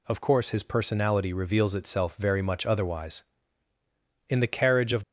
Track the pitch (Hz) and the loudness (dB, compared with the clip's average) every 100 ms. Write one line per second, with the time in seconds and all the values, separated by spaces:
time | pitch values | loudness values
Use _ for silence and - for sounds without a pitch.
0 | - 110 - 135 - 107 - 120 - 107 | -4 -4 2 2 2 -4 -2 -2 0 0
1 | 104 104 95 92 90 107 107 98 - 98 | 2 2 0 -4 0 2 2 0 -2 -2
2 | 87 - 101 98 95 92 - 107 92 82 | -2 0 0 0 0 -2 -2 -2 -2 -4
3 | 80 - - _ _ _ _ _ _ _ | -4 -6 -6 _ _ _ _ _ _ _
4 | _ _ _ 127 120 - 131 127 117 117 | _ _ _ 0 0 2 2 4 2 -2
5 | - | -2